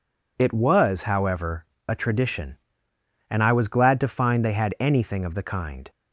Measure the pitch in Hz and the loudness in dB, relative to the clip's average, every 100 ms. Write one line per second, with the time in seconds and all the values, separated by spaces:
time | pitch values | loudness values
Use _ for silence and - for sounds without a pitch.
0 | _ _ _ - 127 110 123 196 123 92 | _ _ _ -2 0 2 2 4 2 0
1 | - 101 98 90 85 82 _ _ - 110 | -2 -2 0 -2 -4 -6 _ _ -8 -4
2 | 123 110 127 - 71 - _ _ _ _ | -2 0 -2 -4 -10 -14 _ _ _ _
3 | _ _ _ 110 110 120 107 120 127 135 | _ _ _ 0 2 2 2 4 4 4
4 | 131 - 123 120 113 104 107 95 139 139 | -2 0 0 2 0 0 -2 -2 2 2
5 | 110 98 90 90 - 95 80 65 67 _ | 0 -4 -4 -6 -6 -6 -6 -12 -16 _
6 | _ | _